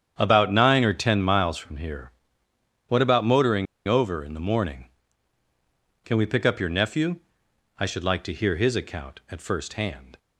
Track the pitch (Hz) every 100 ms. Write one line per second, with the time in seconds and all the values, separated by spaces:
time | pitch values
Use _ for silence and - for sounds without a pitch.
0 | _ - 104 110 101 101 127 135 113 92
1 | 117 104 95 98 85 80 - 76 78 71
2 | 64 _ _ _ _ _ _ _ _ 120
3 | 131 123 110 131 127 104 95 _ 98 123
4 | 113 82 73 78 90 113 90 65 62 _
5 | _ _ _ _ _ _ _ _ _ _
6 | - 110 107 127 123 117 90 87 110 156
7 | 165 175 _ _ _ _ _ - 98 -
8 | 92 90 - 90 104 82 120 113 80 82
9 | 69 - _ 87 - 90 - - 104 71
10 | 65 - _